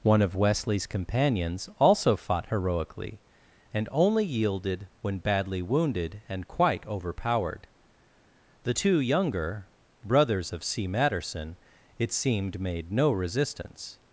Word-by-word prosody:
One 110 -1 +6
of 95 -2 0
Wesley's 105 0 +1
companions 95 -3 -1
also - - +6
fought - - -3
heroically 90 -6 -3 0.5
and 105 0 -2
only 205 +9 +4
yielded 100 - -2
when 100 -1 -3
badly 95 -1 0
wounded 105 - -1
and 95 -1 -7
quite 175 -1 +2
overpowered. 100 +3 -3 1.0
The 125 - 0
two 180 +4 +3
younger 120 - -1 0.4
(brothers 110 - +3
of 85 - -8
C. 105 -5 -2
Matterson) 90 - -1 0.4
it 115 - -1
seemed 95 -8 0
made 85 -1 -5
no 145 +6 +4
resistance. 110 +7 -4
105 Hz, 120 wpm, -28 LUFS, 90-130 Hz, 1.0 s, One